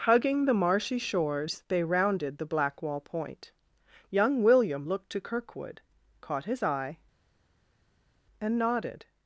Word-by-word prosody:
Hugging 275 +5 +5
the 265 - +4
marshy 205 +6 +2
shores, 155 -9 -2
they 180 -2 +1
rounded 180 -5 +1
the 160 - -4
Blackwall 145 -1 -2
Point. 160 0 -9 0.6
Young 225 +6 +3
William 210 - +5
looked 195 +3 -4
to 200 - -4
Kirkwood, 235 - -8 0.4
caught 140 -3 -5
his 245 +2 -4
eye, 140 0 -2 1.4
and 220 +2 -1
nodded. 230 0 -2
195 Hz, 125 wpm, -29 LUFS, 155-235 Hz, 1.4 s, Hugging